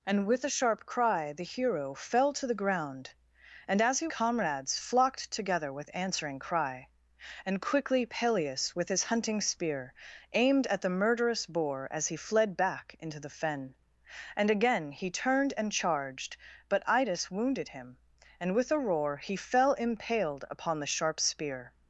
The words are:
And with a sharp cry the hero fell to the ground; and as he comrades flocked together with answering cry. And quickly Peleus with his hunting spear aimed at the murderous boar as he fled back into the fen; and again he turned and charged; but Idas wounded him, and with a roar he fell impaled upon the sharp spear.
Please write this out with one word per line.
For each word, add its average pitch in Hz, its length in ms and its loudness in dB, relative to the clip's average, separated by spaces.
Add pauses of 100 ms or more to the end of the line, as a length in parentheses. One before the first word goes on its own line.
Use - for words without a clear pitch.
And 202 220 2
with 247 180 2
a 294 60 0
sharp 233 380 0
cry 190 460 2
the 180 100 -8
hero 170 500 -2
fell 269 400 2
to 277 140 -4
the 233 100 0
ground; 160 560 -2 (540)
and 196 120 2
as 254 200 4
he 330 80 -2
comrades 214 720 0
flocked 254 520 2
together 175 400 -2
with 139 220 -10
answering 175 460 -4
cry. 135 500 -2 (560)
And 190 160 0
quickly 262 460 2
Peleus 180 680 0
with 175 140 -2
his 185 160 0
hunting 220 380 0
spear 143 500 -4 (400)
aimed 262 360 4
at 196 120 0
the 190 80 0
murderous 226 560 2
boar 143 460 -2
as 151 160 -4
he - 100 -4
fled 214 400 2
back 180 460 -2
into 151 180 -10
the 143 100 -12
fen; 139 460 -4 (600)
and 208 120 4
again 202 440 2
he 180 180 -6
turned 269 460 2
and 214 160 -2
charged; 139 640 -2 (320)
but - 200 0
Idas 214 440 2
wounded 220 340 -2
him, 127 320 -14 (400)
and 185 160 0
with 240 160 2
a 302 80 4
roar 151 380 0
he 196 180 -6
fell 254 380 4
impaled 214 760 -2
upon 160 300 -2
the 143 80 -4
sharp 160 320 -2
spear. 131 540 -4 (180)